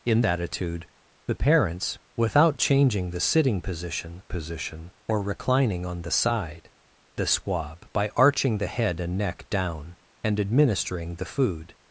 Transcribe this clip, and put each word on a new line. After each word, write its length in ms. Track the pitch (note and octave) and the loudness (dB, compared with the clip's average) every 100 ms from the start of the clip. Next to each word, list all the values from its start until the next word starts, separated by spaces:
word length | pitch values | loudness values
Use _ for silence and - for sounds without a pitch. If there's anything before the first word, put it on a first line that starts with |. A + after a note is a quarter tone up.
In 180 | - A2+ | 2 2
attitude, 600 | G2+ F2 F2 - F2 E2+ - _ _ _ - | 2 0 -2 -4 -4 -4 -8 _ _ _ -6
the 80 | |
parents, 640 | A2+ C3+ D#3+ F#2 F2+ - - _ - | 0 4 4 2 -2 -8 -10 _ -2
without 400 | A2+ C#3 D#3+ D3 | 2 4 4 2
changing 540 | - C#3 C3+ G#2 F2+ | 2 4 4 2 -2
the 100 | F2 | -4
sitting 400 | - D#3+ C3+ G2 | 0 2 2 0
position 600 | F2+ E2 E2+ - E2+ F2 - | -2 -4 -6 -8 -10 -14 -6
position 640 | F2+ D#2 E2 - D#2+ E2+ _ | -6 -4 -8 -8 -10 -14 _
or 160 | - G#2+ | -2 -2
reclining 640 | G2 G2 - C3 B2+ F2+ | -2 -4 0 2 2 0
on 180 | F2+ F2 | -4 -6
the 80 | E2 | -2
side, 580 | - A#2 A#2 E2 D#2+ - _ _ _ _ - | -2 0 -2 -4 -10 -18 _ _ _ _ -4
the 100 | F#2 | -2
squab 600 | - - F2 D#2+ D#2+ - | -2 0 -2 -4 -12 -6
by 160 | G#2 G#2+ - | -2 0 4
arching 400 | C#3 - C3 G#2+ | 4 4 0 0
the 100 | F#2+ | -2
head 320 | - G#2+ E2+ | 0 0 0
and 160 | F2 F#2 | -2 0
neck 300 | G2 - - | -2 -4 -4
down, 460 | G2 F2+ D#2+ D#2 E2+ _ _ | -2 -2 -4 -10 -16 _ _
and 160 | G#2+ G#2 | -2 0
administering 760 | G2+ B2 C#3+ G2 - F2+ E2+ E2+ | 2 4 4 2 -2 -4 -4 -6
the 80 | |
food. 520 | F#2 - B2 D#2+ D#2 - _ | -6 0 0 0 -10 -20 _